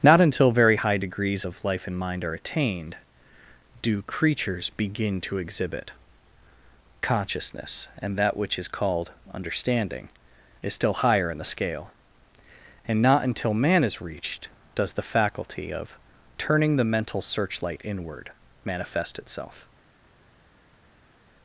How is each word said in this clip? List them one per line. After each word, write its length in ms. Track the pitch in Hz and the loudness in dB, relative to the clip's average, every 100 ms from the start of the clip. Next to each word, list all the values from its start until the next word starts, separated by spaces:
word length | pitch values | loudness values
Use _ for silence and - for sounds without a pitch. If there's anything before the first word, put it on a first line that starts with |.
Not 180 | 139 165 | 10 10
until 280 | 170 - 131 | 8 6 6
very 280 | 120 113 107 | 8 6 6
high 200 | 110 104 | 2 0
degrees 480 | 95 92 101 98 | -2 -2 -2 0
of 220 | 92 90 | -4 -4
Life 240 | 101 95 - | -4 -2 -4
and 100 | 90 | -4
Mind 260 | 90 90 | -4 -4
are 100 | 87 | -4
attained, 600 | 82 - 160 131 90 78 - _ _ - - - - _ - | -6 -4 -2 -2 -2 -8 -14 _ _ -20 -20 -20 -20 _ -4
do 200 | 117 101 | 0 0
"creatures" 680 | - - 156 143 - 90 - - | -2 0 2 2 -4 -4 -6 -4
begin 440 | 104 104 110 95 | -4 -2 -2 -2
to 160 | - 98 | -4 -6
exhibit 520 | 85 - 90 76 - - - _ _ _ - - - - _ _ | -6 -4 -4 -4 -10 -20 -20 _ _ _ -20 -20 -20 -20 _ _
Consciousness, 880 | - 113 98 - - - - - - - | -2 0 0 -4 -6 -8 -6 -6 -6 -8
and 160 | 101 98 | -6 0
that 200 | 104 - | 0 0
which 240 | 101 - | -4 -4
is 80 | 90 | -6
called 460 | - 101 87 85 - - | -2 0 0 -4 -12 -14
"Understanding" 760 | - 85 - - 120 95 64 50 _ _ - _ - | -10 -6 -4 0 0 -2 -6 -12 _ _ -20 _ -8
is 120 | 101 | -6
still 220 | - 113 | 0 0
higher 360 | - 127 107 85 | 2 2 4 0
in 60 | 76 | -2
the 80 | |
scale, 480 | 73 - 92 76 76 _ _ _ _ - - - - - | -2 -2 -2 -4 -10 _ _ _ _ -20 -20 -20 -20 -14
and 160 | - 110 | -2 4
not 220 | 123 143 | 6 4
until 300 | 131 120 117 | 2 0 0
Man 320 | 107 143 180 | 2 2 4
is 160 | 120 - | 2 -2
reached 480 | 87 78 - - - - - | -10 -8 -10 -10 -14 -20 -6
does 160 | - 98 | -2 -2
the 180 | - - | -2 0
faculty 640 | 117 104 - - - 85 | 2 2 -2 -8 -8 -6
of 260 | 80 82 - - - - - | -6 -8 -14 -20 -20 -20 -10
turning 380 | - 151 156 | 0 2 4
the 100 | 143 | 4
mental 360 | 113 113 113 101 | 2 0 -2 -4
searchlight 600 | - - 98 - 87 80 | -4 -2 -2 -4 -4 -6
inward 460 | - 98 82 71 - - - _ | -6 -6 -8 -10 -16 -20 -20 _
manifest 520 | 104 90 87 85 - - | -6 -6 -4 -4 -4 -8
itself. 480 | - - - - - _ _ _ _ _ _ _ _ _ _ _ _ _ _ _ _ _ | -6 -6 -8 -14 -20 _ _ _ _ _ _ _ _ _ _ _ _ _ _ _ _ _